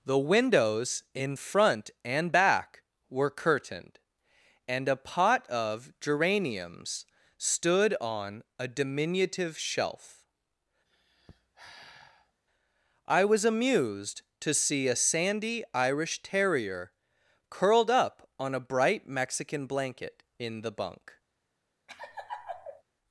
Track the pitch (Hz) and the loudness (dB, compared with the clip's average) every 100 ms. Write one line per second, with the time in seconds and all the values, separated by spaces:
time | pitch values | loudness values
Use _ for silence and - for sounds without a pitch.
0 | - 139 143 214 254 185 110 110 123 - | 2 2 4 4 6 4 4 0 -4 -6
1 | _ 131 135 139 - 196 208 110 - _ | _ -6 -6 -6 -2 4 4 2 -6 _
2 | 120 139 170 170 190 104 - - _ _ | -4 -2 2 4 4 2 -2 -20 _ _
3 | _ 131 143 - 170 139 - 90 - _ | _ -2 -2 0 2 2 -2 -12 -14 _
4 | _ _ _ _ _ _ - 127 135 135 | _ _ _ _ _ _ -6 -2 0 -2
5 | - - 196 254 - 120 110 110 139 _ | -2 2 4 4 0 -4 -2 -4 -10 _
6 | 147 147 170 208 160 101 87 90 - - | -2 2 2 2 -2 -4 -8 -12 -10 -10
7 | - _ _ _ - - 170 185 214 143 | -12 _ _ _ -4 0 2 2 2 0
8 | 117 107 101 104 - - 127 123 135 139 | -4 -4 -6 -10 -18 -10 -8 -4 -2 -2
9 | 156 185 185 - 170 151 - - 92 - | -2 0 -2 -2 -6 -6 -6 -2 -4 -6
10 | - - _ _ _ _ _ _ _ _ | -18 -20 _ _ _ _ _ _ _ _
11 | _ _ - - _ _ - - - - | _ _ -20 -20 _ _ -20 -20 -20 -20
12 | - _ _ _ _ _ _ _ _ _ | -20 _ _ _ _ _ _ _ _ _
13 | - 160 202 214 220 220 254 233 117 98 | 0 2 6 4 4 2 2 2 2 -4
14 | 104 - _ _ 160 143 - 143 131 120 | -10 -14 _ _ -2 0 0 0 0 2
15 | - 160 185 214 220 233 - 127 127 143 | 0 2 0 -2 -4 -6 -6 0 0 0
16 | 160 - - 196 196 147 101 90 90 _ | -4 -6 -4 0 2 0 -2 -8 -12 _
17 | _ _ _ _ _ - 185 226 220 247 | _ _ _ _ _ 0 4 4 4 2
18 | 139 _ - - 135 131 123 131 143 214 | 2 _ -20 -8 -4 -4 -2 4 4 2
19 | - 135 131 - 151 147 131 135 131 120 | -4 -4 -4 -4 -6 -6 -4 -4 -4 -6
20 | - _ _ _ 120 110 110 104 92 - | -12 _ _ _ -8 -6 -8 -6 -8 -8
21 | - - _ _ _ _ _ _ _ - | -20 -20 _ _ _ _ _ _ _ -18
22 | - - - - - - - - _ _ | -16 -16 -14 -16 -12 -14 -14 -18 _ _
23 | _ | _